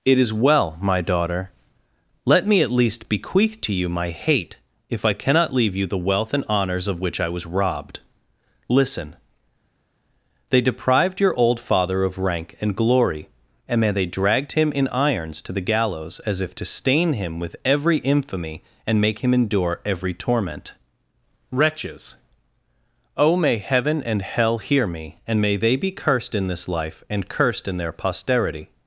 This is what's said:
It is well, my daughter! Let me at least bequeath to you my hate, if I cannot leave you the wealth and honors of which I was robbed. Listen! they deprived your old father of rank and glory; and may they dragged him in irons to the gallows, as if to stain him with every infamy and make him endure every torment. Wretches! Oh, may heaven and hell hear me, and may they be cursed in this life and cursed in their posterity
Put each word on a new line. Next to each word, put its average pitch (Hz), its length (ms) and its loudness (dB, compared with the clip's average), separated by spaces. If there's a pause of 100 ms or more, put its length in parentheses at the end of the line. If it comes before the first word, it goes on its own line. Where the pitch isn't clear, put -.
It 131 140 6
is 117 160 2
well, 110 480 2
my 92 200 2
daughter! 87 500 -2 (720)
Let 175 220 4
me 202 160 4
at 113 80 -2
least 123 360 0
bequeath 214 540 0
to 104 120 -4
you 90 140 0
my 87 220 -2
hate, 101 480 -4 (320)
if 117 160 -6
I 107 80 2
cannot 151 400 0
leave 113 220 2
you 98 100 0
the 95 120 -4
wealth 95 360 0
and 143 160 -2
honors 92 380 0
of 92 120 -4
which 87 200 -4
I 85 100 -2
was 87 160 -6
robbed. 82 540 -4 (680)
Listen! 117 480 0 (1400)
they 127 100 6
deprived 131 580 0
your 196 160 2
old 120 240 2
father 95 440 2
of 92 160 -2
rank 87 420 -2
and 104 140 0
glory; 113 540 2 (380)
and 117 140 2
may 110 80 2
they 98 160 0
dragged 101 460 0
him 156 220 0
in 139 160 0
irons 104 520 -2
to - 120 -10
the 98 60 -2
gallows, 95 600 -2
as 98 200 -4
if 92 140 -4
to - 120 -6
stain 156 480 0
him 87 260 -4
with 85 160 -6 (100)
every 147 320 2
infamy 95 680 -2 (220)
and 110 160 2
make 107 180 0
him 123 140 2
endure 101 500 2
every 92 300 -2
torment. 98 640 -4 (720)
Wretches! 127 680 -2 (1000)
Oh, 156 180 4
may 151 220 2
heaven 131 460 0
and 110 180 0
hell 113 380 0
hear 135 260 2
me, 80 400 -8
and 110 160 2
may 104 160 2
they 113 180 2
be 165 140 -2
cursed 135 460 -2
in 98 100 2
this 92 220 -4
life 82 420 -4
and 101 180 -2
cursed - 400 -2
in 92 100 -4
their 85 140 -4
posterity 92 800 -2 (180)